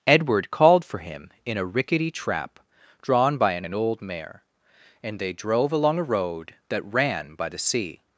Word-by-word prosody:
Edward 140 Hz, -9 st, +5 dB
called 170 Hz, +3 st, +7 dB
for 105 Hz, -, -9 dB
him 80 Hz, -5 st, -13 dB, 0.2 s
in 115 Hz, -3 st, -4 dB
a 95 Hz, -, -2 dB
rickety 160 Hz, -, 0 dB
trap -, -, -5 dB, 0.4 s
drawn 130 Hz, +2 st, +3 dB
by 100 Hz, -, +3 dB
an 90 Hz, +1 st, -6 dB
an 95 Hz, +1 st, -8 dB
old 110 Hz, +1 st, -2 dB
mare, 90 Hz, -5 st, -11 dB, 0.6 s
and 105 Hz, -1 st, -8 dB
they 95 Hz, -2 st, -5 dB
drove 110 Hz, +9 st, 0 dB
along 150 Hz, +1 st, +2 dB
a 175 Hz, -, -3 dB
road 85 Hz, -2 st, -3 dB, 0.2 s
that -, -, -2 dB
ran 105 Hz, -, -1 dB
by -, -, -5 dB
the -, -, -14 dB
sea. -, -, -2 dB
110 Hz, 185 wpm, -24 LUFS, 90-145 Hz, 0.6 s, called